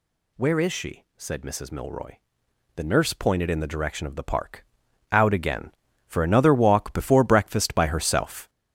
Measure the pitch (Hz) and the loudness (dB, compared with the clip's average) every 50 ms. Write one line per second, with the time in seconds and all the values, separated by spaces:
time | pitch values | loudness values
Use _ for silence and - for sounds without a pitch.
0 | _ _ _ _ _ _ _ - 117 147 165 156 165 185 - - - 73 - - | _ _ _ _ _ _ _ -4 -2 0 0 0 0 -2 -4 -6 -10 -10 -12 -14
1 | _ _ _ _ - - 80 69 - 67 - - 71 67 78 69 64 67 - - | _ _ _ _ -10 -8 -8 -8 -8 -10 -10 -10 -10 -10 -10 -10 -10 -10 -10 -10
2 | - - - _ _ _ _ _ _ _ _ _ _ _ _ - 78 78 98 151 | -12 -12 -16 _ _ _ _ _ _ _ _ _ _ _ _ -8 -4 0 2 2
3 | 160 - - _ - 110 95 90 87 82 85 78 78 76 82 78 78 73 - - | 2 0 -4 _ 0 0 0 2 0 0 0 -2 -2 -4 -4 -4 -6 -6 -6 -8
4 | 82 73 71 - - - - - - - - - _ _ _ _ _ _ _ _ | -10 -8 -10 -10 -8 -4 -4 -4 -4 -6 -18 -20 _ _ _ _ _ _ _ _
5 | _ _ 107 107 110 107 101 90 82 80 65 53 - - _ _ _ _ _ _ | _ _ 4 4 4 4 2 0 -2 -4 -4 -4 -8 -14 _ _ _ _ _ _
6 | _ _ - 87 82 82 98 127 135 156 143 120 117 107 101 101 - - - 95 | _ _ -2 -2 2 4 4 4 6 4 4 4 4 4 4 2 0 -4 -8 -8
7 | - - 135 131 127 - 113 107 98 _ - 110 - - - - 85 78 80 80 | 2 4 4 4 6 6 4 4 4 _ -4 -4 -4 0 0 0 0 0 0 -2
8 | - - - 69 50 - - - - _ _ _ _ _ | -2 0 -2 -2 -2 -4 -12 -18 -20 _ _ _ _ _